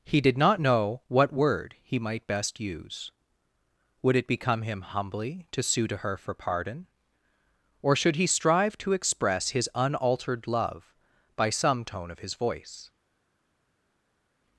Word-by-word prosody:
He 150 - +3
did 130 -2 +4
not 195 +6 +5
know 120 -4 +2
what 140 +3 +4
word 145 +2 +1
he 130 - -3
might 110 0 -6
best 100 0 -2
use. 95 -8 -8 0.9
Would 130 0 +4
it 125 - +2
become 115 -2 0
him 110 -3 -5
humbly 105 - -7
to 130 - -3
sue 120 -1 +2
to 100 - -5
her 100 -2 -4
for - - -8
pardon? 90 - -5 1.0
Or 140 0 +4
should 170 0 +3
he 185 +1 +3
strive 180 +6 +4
to 195 - -2
express 95 - +1
his 125 -4 -1
unaltered 125 -2 -1
love 115 0 -3 0.4
by 110 0 +2
some 130 0 +2
tone 90 -5 -10
of 85 - -15
his 95 -3 -6
voice? 120 -1 -6
125 Hz, 150 wpm, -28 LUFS, 105-140 Hz, 1.0 s, not